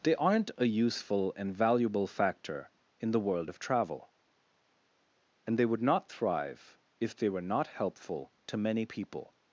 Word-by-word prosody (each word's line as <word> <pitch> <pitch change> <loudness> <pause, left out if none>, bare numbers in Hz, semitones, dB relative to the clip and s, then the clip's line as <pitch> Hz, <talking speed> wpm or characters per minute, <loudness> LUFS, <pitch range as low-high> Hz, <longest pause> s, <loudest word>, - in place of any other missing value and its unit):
They 160 +1 +6
aren't 215 +4 +4
a 125 - +3
useful 110 -4 +2
and 100 -1 -5
valuable 115 -2 +3
factor - - -2 0.3
in 115 - -1
the 115 - +4
world 90 -6 -1
of - - -11
travel. - - -1 1.3
And 115 +2 0
they 120 - +7
would 115 0 +1
not - - +4
thrive - - -3 0.2
if 115 - -2
they 110 - +2
were 95 -2 -2
not 90 - 0
helpful 70 - -5 0.2
to 115 - -5
many 110 +1 +1
people. 105 -3 -9
110 Hz, 155 wpm, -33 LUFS, 100-115 Hz, 1.3 s, they